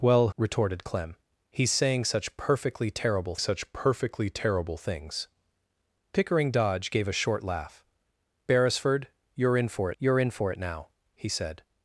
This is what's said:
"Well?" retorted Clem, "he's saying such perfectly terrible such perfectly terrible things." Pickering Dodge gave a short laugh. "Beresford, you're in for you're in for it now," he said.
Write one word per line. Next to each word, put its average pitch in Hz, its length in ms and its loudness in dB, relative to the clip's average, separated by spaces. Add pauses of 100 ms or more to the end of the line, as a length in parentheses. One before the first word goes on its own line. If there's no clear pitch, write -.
"Well?" 123 340 6
retorted 104 480 0
Clem, 85 320 -6 (340)
"he's 127 220 0
saying 131 340 2
such - 300 -4
perfectly 123 540 -2
terrible 90 500 -2
such - 320 -4
perfectly 117 580 0
terrible 87 500 -2
things." - 500 -8 (840)
Pickering 165 360 2
Dodge 104 400 0
gave 104 180 0
a 95 40 -2
short 104 320 -2
laugh. 85 400 -6 (640)
"Beresford, 127 600 2 (280)
you're 123 220 4
in 120 100 2
for 92 320 -2
you're 131 200 2
in 127 100 2
for 98 220 -2
it 92 60 -6
now," 85 320 -6 (240)
he - 160 -8
said. 80 320 -6 (220)